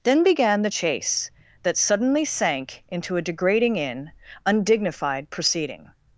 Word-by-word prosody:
Then 270 +7 +5
began 255 - +4
the 210 - +1
chase 210 - -1 0.3
that 175 -2 0
suddenly 255 +9 +3
sank 130 - -2
into 180 0 -5
a - - +1
degrading 190 +7 +1
in 140 +1 -5 0.4
undignified 185 -9 0
proceeding. 165 -3 -2
185 Hz, 125 wpm, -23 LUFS, 155-225 Hz, 0.4 s, Then